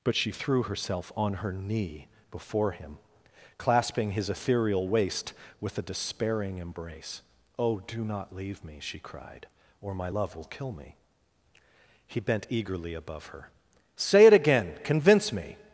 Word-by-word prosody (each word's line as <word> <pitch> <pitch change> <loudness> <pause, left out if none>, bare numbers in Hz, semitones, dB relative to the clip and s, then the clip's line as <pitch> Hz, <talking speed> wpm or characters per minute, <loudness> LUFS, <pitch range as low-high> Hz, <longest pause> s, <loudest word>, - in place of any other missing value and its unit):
But - - 0
she - - +1
threw 130 -3 0
herself 100 -4 -5
on 105 -2 -1
her 105 +1 -5
knee 95 -6 -6 0.2
before 105 -2 -3
him, 75 -4 -15 0.6
clasping 120 -3 +1
his 100 0 -3
ethereal 105 -4 0
waist 105 -3 -1 0.3
with - - -7
a - - -2
despairing 105 -4 -4
embrace. 85 -5 -11 0.4
"Oh, 115 -4 0
do 115 +4 -8
not 100 -3 -7
leave 95 0 -10
me," 75 -2 -16
she 70 - -8
cried, - - -16 0.3
"or 100 -1 -8
my 90 -1 -6
love 100 0 -4
will 80 -1 -13
kill 135 - -9
me!" - - -16 1.1
He - - -5
bent 110 -3 -2
eagerly 95 -8 -5
above 80 -1 -11
her. - - -17 0.4
"Say 200 +2 +9
it 225 - +13
again 145 - +5
convince 200 +8 +6
me!" - - -8
100 Hz, 155 wpm, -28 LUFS, 90-115 Hz, 1.1 s, it